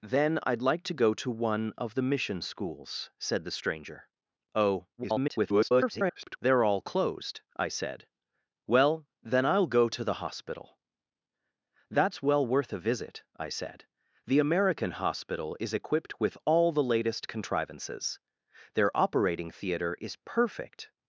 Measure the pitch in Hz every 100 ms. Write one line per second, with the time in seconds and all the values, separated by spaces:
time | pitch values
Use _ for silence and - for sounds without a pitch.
0 | 107 131 151 160 - 120 127 165 - 156
1 | 113 110 131 113 117 107 110 - 120 120
2 | 127 139 - 92 - - 95 71 69 -
3 | - _ - 107 82 - 98 80 76 71
4 | - _ _ _ _ 107 104 95 - -
5 | 120 110 139 - 101 101 - 254 254 -
6 | 190 - - - 127 131 110 101 - 190
7 | 147 73 - - _ - 87 - 69 67
8 | - _ _ _ _ _ - 120 143 160
9 | 151 _ 113 127 135 190 160 120 117 -
10 | 107 - 85 - - 76 - _ _ _
11 | _ _ _ _ _ _ _ _ _ 110
12 | 185 - 139 147 123 131 135 98 95 120
13 | 80 - _ - 78 - - - - _
14 | _ _ - 139 147 175 202 165 101 80
15 | 90 - - 82 78 - 110 107 - 156
16 | - - 104 - - 165 170 151 127 117
17 | 113 110 - - - 87 78 76 - 60
18 | - - _ _ _ - - - 101 123
19 | 190 139 95 85 85 - 95 85 85 -
20 | 110 - - - 240 - - - - _